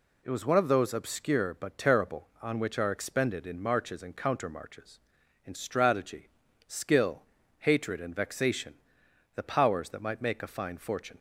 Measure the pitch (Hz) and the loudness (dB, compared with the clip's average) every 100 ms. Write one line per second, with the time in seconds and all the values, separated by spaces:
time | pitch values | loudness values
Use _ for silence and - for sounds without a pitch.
0 | _ _ - 123 110 180 165 135 117 113 | _ _ -6 -4 4 4 6 4 4 -2
1 | - - - 139 92 85 98 - 139 120 | -6 -6 0 2 2 -4 -10 0 4 4
2 | 92 76 - _ 117 113 110 - 104 98 | 4 -6 -12 _ -6 -2 -2 0 -2 -2
3 | - 131 131 90 87 87 107 120 - 85 | -2 0 0 -2 -8 -6 0 0 -2 -12
4 | 90 85 139 127 87 78 73 - - - | -12 -4 -2 -2 -6 -10 -14 -20 -20 -20
5 | _ _ _ _ - 92 - 127 123 104 | _ _ _ _ -16 -12 -4 4 4 4
6 | 92 - - _ _ _ _ - - 147 | -4 -14 -16 _ _ _ _ -12 4 4
7 | 101 71 _ _ _ _ - 147 - 87 | 4 -4 _ _ _ _ 2 2 0 -8
8 | 85 85 101 - 131 - - 71 _ _ | -6 -4 -4 0 -2 -2 -8 -18 _ _
9 | _ _ _ - - - 127 92 80 101 | _ _ _ -12 -2 2 4 2 -4 -8
10 | 107 110 123 104 - - 92 87 - 101 | -8 -4 -4 -4 -8 -6 -8 -8 -6 -6
11 | - - | -6 -18